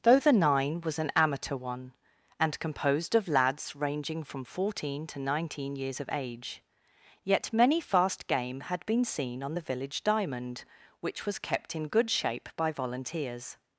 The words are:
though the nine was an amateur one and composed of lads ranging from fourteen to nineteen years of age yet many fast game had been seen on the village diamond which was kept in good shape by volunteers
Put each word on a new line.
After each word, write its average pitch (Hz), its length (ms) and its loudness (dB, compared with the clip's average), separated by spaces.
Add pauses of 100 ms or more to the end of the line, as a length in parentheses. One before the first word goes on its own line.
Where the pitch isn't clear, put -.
though 254 160 8
the 285 140 6
nine 151 480 4
was 160 160 -2
an 160 180 -2
amateur 151 400 2
one 127 380 -8 (460)
and 156 200 0
composed 151 540 0
of 214 140 4
lads 139 480 2
ranging 147 480 -4
from 139 200 -8
fourteen 156 640 -4
to - 120 -10
nineteen 139 560 -2
years 135 240 -4
of 135 100 -6
age 123 540 -6 (640)
yet - 280 0
many 262 280 6
fast - 480 2
game 127 320 -2
had - 240 -4
been 233 180 2
seen 131 400 -4
on 147 140 -4
the 175 60 -2
village 135 420 -4
diamond 131 600 -2 (360)
which - 240 -6
was 202 140 -4
kept - 360 -4
in 156 120 -4
good 220 260 2
shape - 460 -2
by 160 160 0
volunteers 127 840 -4 (240)